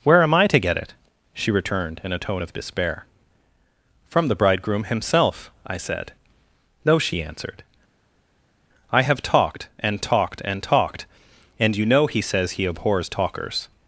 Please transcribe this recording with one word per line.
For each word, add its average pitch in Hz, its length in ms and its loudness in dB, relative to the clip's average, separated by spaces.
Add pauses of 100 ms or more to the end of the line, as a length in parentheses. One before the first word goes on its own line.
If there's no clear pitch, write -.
"Where 170 200 6
am 156 100 2
I 185 140 4
to 156 100 4
get 87 200 2
it?" - 180 -10 (360)
she - 200 -4
returned, 92 520 -2
in 92 80 -6
a 90 60 -2
tone 90 260 -6
of 82 120 -8
despair. - 520 -6 (1000)
"From 165 220 0
the 107 60 2
Bridegroom 101 500 2
himself," 117 680 0 (160)
I 92 100 -8
said. - 360 -8 (720)
"No," 156 140 4
she - 220 -4
answered. - 440 -12 (1300)
"I 123 120 4
have 135 180 0
talked - 480 0 (100)
and 104 220 -2
talked - 420 0
and 98 180 -6
talked, - 440 0 (520)
and 110 160 2
you 104 120 0
know 139 220 4
he 110 120 -2
says 92 400 -2
he 95 60 0
abhors 90 420 -2
talkers. - 640 -6 (180)